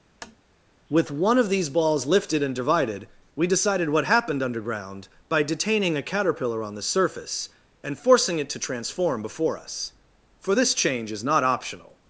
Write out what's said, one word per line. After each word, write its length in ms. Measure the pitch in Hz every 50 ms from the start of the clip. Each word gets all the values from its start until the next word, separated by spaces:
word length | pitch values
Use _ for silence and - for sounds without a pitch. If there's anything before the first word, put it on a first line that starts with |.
| _ _ _ _ - - - _ _ _ _ _ _ _ _ _ _ _
With 220 | 143 165 160 160
one 260 | 143 143 175 214 240
of 120 | 254 240 190
these 180 | 196 190 175
balls 380 | 143 135 170 160 156 156 147 123
lifted 360 | 139 180 196 196 - 160 151
and 140 | 143 135 127
divided, 540 | 123 123 135 165 170 143 110 104 98 104 - - - _ _ _
we 100 | 143 170
decided 440 | 180 190 180 - 208 196 185 175 147
what 160 | 147 156 139
happened 400 | 170 208 240 233 - 147 135 131
underground 640 | 127 120 117 104 113 113 104 95 98 98 98 98 - _ - _
by 140 | _ 160 156
detaining 560 | 151 139 160 156 - 208 220 214 196 175 156
a 40 | 143
caterpillar 600 | 131 - - 202 202 175 147 - 135 120 113 110
on 140 | 110 104 104
the 60 | 104
surface 680 | 98 - - 185 185 160 - 92 78 - - - - - _ _ _ _ _ _
and 160 | - 143 143
forcing 400 | - - 247 254 233 - - 175
it 120 | 160 143 -
to 100 | - 127
transform 600 | - - 131 120 113 - - - 180 165 131 110
before 360 | 104 110 - - 160 143 107
us, 360 | 82 - - - - - - _ _ _ _ _ _ _ _ _ _
for 140 | - 190 196
this 220 | 233 254 - -
change 360 | - - 160 131 120 113 104
is 120 | 107 98 107
not 200 | 139 156 151 131
optional. 520 | 131 127 117 - - - 90 - - - _ _